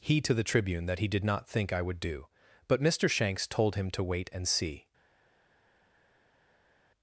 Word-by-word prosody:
He 150 0 +4
to 135 - +3
the 115 -2 +1
Tribune 95 -6 0
that 90 0 -1
he 110 - 0
did 100 0 -1
not 100 -1 -1
think 105 -6 -2
I 90 -1 0
would 90 -1 -5
do. 85 -3 -6 0.4
But - - +3
Mister 160 +3 +4
Shanks 100 -5 +1
told 105 -3 +1
him 95 -2 -3
to 95 - -2
wait 90 0 -4
and 90 -1 -5
see. 80 -5 0
95 Hz, 180 wpm, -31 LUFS, 90-110 Hz, 0.4 s, He